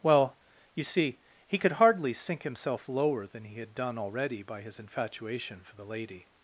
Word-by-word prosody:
"Well, 145 -4 +7 0.4
you 155 - -3
see, 145 -3 +2 0.3
he 200 - +1
could 195 -2 +4
hardly 210 - +7
sink 170 +5 -2
himself 120 - -3
lower 135 -4 +1
than 110 +2 -14
he 105 0 -15
had 110 -1 -11
done 125 -1 -3
already 115 +2 -3
by 105 0 -10
his 110 -1 -10
infatuation 110 0 -6
for 105 - -21
the 100 0 -15
lady. 110 -4 -9
115 Hz, 185 wpm, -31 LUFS, 110-140 Hz, 0.4 s, Well